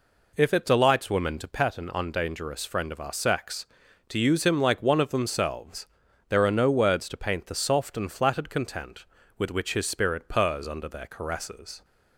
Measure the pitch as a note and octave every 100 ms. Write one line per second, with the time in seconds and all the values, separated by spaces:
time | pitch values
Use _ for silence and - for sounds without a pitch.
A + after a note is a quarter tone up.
0 | _ _ _ - D3 F3+ - A#2+ C3 C3
1 | - G2 E2 D#2 - - C3 - F2 F2+
2 | F2 F2 E2 D#2+ D#2 C#2+ - G2 D#2+ D2+
3 | D2 - B2 G2 - - - _ _ _
4 | _ A2 A#2+ D#3+ F3+ D#3+ C3 A2+ B2 D3+
5 | C#3+ C3 A#2+ - E2+ A#1+ - - - _
6 | _ _ _ G2+ G2+ G#2+ C3 C3+ G#2 F2+
7 | - - - F#2 - F#2 - C#3+ - A#2
8 | G2 - C3 C#3+ D3+ - B2+ - C2 -
9 | - _ _ _ G2 F2+ - G#2+ - -
10 | F#2+ E2 _ A#2 F#2 D2 D2 D#2 D2+ C#2+
11 | B1+ - D#2 E2 - - - - _ _
12 | _